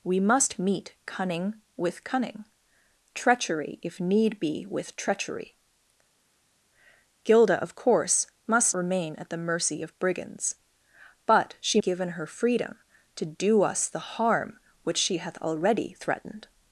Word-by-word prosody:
We 185 +1 +1
must 240 +7 +4
meet 190 0 -2
cunning 185 +2 -4 0.2
with 175 0 -3
cunning, 220 -5 -4 0.7
treachery 245 - +1
if 170 0 -9
need 210 +4 +2
be 315 -1 -3
with - - -7
treachery. - - -4 1.7
Gilda 220 -7 +6
of 165 - -7
course 245 - +4 0.2
must 235 -3 +5
remain 180 -3 -2
at 180 - -14
the 170 - -5
mercy 170 -1 -1
of 160 +1 -12
brigands, 185 -1 -2 0.7
but - - +5
she 215 - +3
given 185 -3 +1
her 170 -3 -7
freedom 235 +6 -1 0.4
to - - -5
do 190 +6 +3
us - - +2
the - - -9
harm 225 -2 +1 0.2
which 165 0 -3
she 180 -4 +3
hath 170 -2 -10
already 160 +8 0
threatened. 215 -1 -7
185 Hz, 135 wpm, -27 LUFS, 170-220 Hz, 1.7 s, Gilda